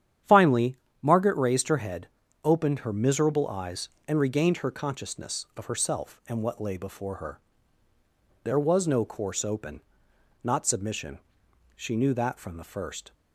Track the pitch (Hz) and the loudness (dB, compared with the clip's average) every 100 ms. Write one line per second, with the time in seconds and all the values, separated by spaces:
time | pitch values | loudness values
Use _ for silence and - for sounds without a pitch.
0 | _ _ - 202 175 120 123 131 _ _ | _ _ 6 8 8 6 2 -2 _ _
1 | 139 180 202 165 123 127 - 151 107 85 | 4 4 4 2 2 0 0 -2 -2 -10
2 | - _ _ _ 151 165 147 143 120 104 | -12 _ _ _ 2 2 2 -2 -2 0
3 | 127 139 156 147 139 98 90 90 - _ | 2 4 2 2 -2 -4 -8 -8 -12 _
4 | - 151 139 139 170 175 135 - 147 131 | -2 0 2 2 2 2 -4 -4 -6 -6
5 | - - - - - - - 117 - 123 | -10 -10 -8 -10 -10 -14 -8 -4 -2 -4
6 | 69 - - 117 110 - 104 95 98 - | -8 -16 -8 -4 -4 -4 -6 -6 -10 -8
7 | 98 92 80 71 _ _ _ _ _ _ | -8 -8 -10 -12 _ _ _ _ _ _
8 | _ _ _ _ 113 135 147 185 170 131 | _ _ _ _ -2 0 2 2 2 0
9 | 107 - 101 - 107 107 76 73 _ _ | 0 -4 -6 -4 -4 -4 -6 -14 _ _
10 | _ _ _ _ 120 143 - 107 104 104 | _ _ _ _ -2 0 0 -2 -4 -6
11 | 73 - _ _ _ _ _ - - 113 | -10 -14 _ _ _ _ _ -16 -4 0
12 | 135 120 120 - - 85 80 104 82 - | 2 2 -2 -4 -12 -12 -12 -10 -8 -10
13 | - _ _ | -16 _ _